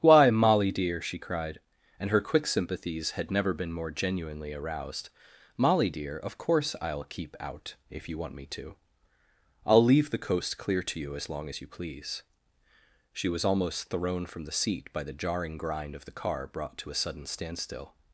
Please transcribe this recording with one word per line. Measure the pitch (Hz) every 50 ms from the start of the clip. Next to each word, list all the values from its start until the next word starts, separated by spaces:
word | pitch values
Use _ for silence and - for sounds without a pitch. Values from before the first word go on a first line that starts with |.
"Why, | - 160 156 151 143 127
Molly | 110 110 113 110 110 107 101 98
dear!" | 95 - 92 87 85 82
she | - - - 85
cried, | - - 90 82 82 80 78 - _ _ _ _ _ _ _ _
and | 98 95
her | 104 104
quick | - - - 151 151
sympathies | - - 101 90 - 92 - - 87 80 80 80 -
had | - - 85 -
never | 92 101 95 98 87
been | 80 90 82
more | 82 82 82 80
genuinely | 76 - 95 92 95 92 82 78 76 76 76 73
aroused, | 73 73 73 80 80 73 71 73 - - - - _ _ - - - - - _ _
"Molly | - 123 147 185 175 120 90
dear, | 73 76 73 71 73
of | 78 - - - -
course | - - 170 156 143 - - -
I'll | - 82 76 71 71
keep | _ - - 82 73 - -
out, | 73 73 - - _ - - _ _ _
if | - 78 - -
you | 80
want | 78 80 - -
me | 71 69
to. | - - - - - - _ _ _ _ _ _ _ _ _ _ _ _ _ _ _ _ _ -
I'll | - 110 117 117
leave | 120 131 151 147 -
the | -
coast | - - - 95 90 - - -
clear | - - - 95 92
to | 87 - - 82
you | 73 71 71
as | 71 - -
long | 78 73 78 73
as | 69 -
you | 69
please." | - - - 90 82 67 67 65 - - - _ _ _ _ _ _ _ _ _ _ _ _ _ _ _ _ _ _
She | _ - - 92
was | 85 85 104
almost | 98 98 98 92 85 - - - _
thrown | - 87 87 90 90 90 87
from | - - 87 76
the | 76 -
seat | - - 110 95 69 - - -
by | 78
the | 73 71
jarring | 69 - 92 87 85 90 87 80 80 76
grind | 80 80 78 78 76 73 71
of | 82 -
the | - -
car | - - 104 78 67 67
brought | - - 78 76 71 - -
to | - 73
a | 71
sudden | - - 82 - 73 73
standstill. | - - - 90 82 87 87 - - - 62 71 - _ _ _ _